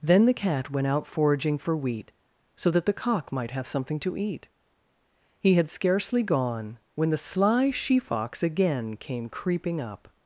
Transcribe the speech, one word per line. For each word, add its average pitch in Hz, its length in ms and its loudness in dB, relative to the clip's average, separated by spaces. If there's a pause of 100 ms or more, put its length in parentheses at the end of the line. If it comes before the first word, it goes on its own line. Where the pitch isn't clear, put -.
Then 180 240 6
the 247 80 4
cat 160 380 -2
went 135 160 0
out 143 180 0
foraging 147 520 0
for 165 180 -2
wheat, 123 360 -4 (440)
so - 160 0
that 165 140 0
the 202 80 0
cock 220 380 -4
might 123 200 -4
have 131 160 -6
something 147 320 -4
to 175 180 -4
eat. 196 320 -6 (880)
He 190 160 6
had 170 140 4
scarcely 202 540 0
gone 123 560 -2 (160)
when 160 140 0
the 156 80 2
sly 226 540 2
she 262 280 0
fox 117 440 -4
again 156 540 0
came 120 320 -8
creeping 175 500 -4
up. 110 320 -10 (140)